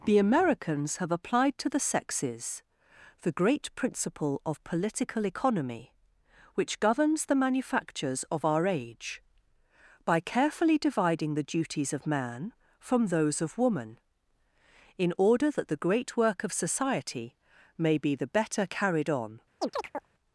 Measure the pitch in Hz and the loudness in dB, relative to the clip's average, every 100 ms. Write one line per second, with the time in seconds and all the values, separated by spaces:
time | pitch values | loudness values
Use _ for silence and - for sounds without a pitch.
0 | - 208 202 285 370 262 - 143 147 - | 4 4 6 4 4 2 -2 -2 -2 -4
1 | 170 170 - 240 269 - 277 294 - 175 | -2 -4 0 2 2 0 -4 -2 -2 -2
2 | - - 135 117 - - _ _ _ - | -4 -4 -4 -6 -10 -12 _ _ _ -20
3 | - _ 180 151 185 294 - - 247 - | -20 _ -4 0 2 2 -4 -4 -4 -2
4 | - - 151 139 - 147 - 170 208 - | -6 -2 -2 -2 -4 -8 -4 -2 -2 -4
5 | 240 233 208 - 269 208 127 117 113 _ | -4 -2 -4 0 0 0 -2 -6 -12 _
6 | _ _ _ - - - - - 208 233 | _ _ _ -20 -8 -4 -4 2 2 4
7 | 302 311 - 277 262 262 - - - - | 2 2 2 2 2 0 -2 -4 -4 -6
8 | 139 131 - 156 156 156 185 165 117 113 | -4 -4 -4 -2 2 2 2 -2 -6 -12
9 | - - _ _ _ _ _ _ - - | -14 -14 _ _ _ _ _ _ -20 -8
10 | - 165 - 240 294 - 330 311 302 233 | 0 0 2 2 2 2 2 4 2 2
11 | 175 165 156 151 147 165 160 - 139 147 | 2 2 0 -2 -2 -2 -2 -2 -2 -2
12 | 156 147 123 120 196 _ _ _ - 254 | -2 -2 -2 -8 -10 _ _ _ 0 2
13 | 214 170 151 143 160 - 247 175 113 113 | 2 2 2 0 -4 0 2 2 -6 -16
14 | _ _ _ _ _ _ _ _ - - | _ _ _ _ _ _ _ _ -20 -2
15 | 175 175 196 240 302 - - 156 170 220 | -2 4 4 6 2 0 -4 -2 0 0
16 | - - 220 - 196 - 175 - 269 190 | 0 0 2 0 -6 -4 -4 -2 -2 -2
17 | - 131 117 _ _ _ _ - 160 156 | -4 -8 -10 _ _ _ _ -2 2 2
18 | 147 143 139 208 220 - 190 - 202 160 | 0 -2 0 -2 0 -4 -4 -2 0 0
19 | 147 139 110 113 _ _ 277 - - - | 0 -2 -4 -14 _ _ -6 -6 -10 -14
20 | _ _ _ | _ _ _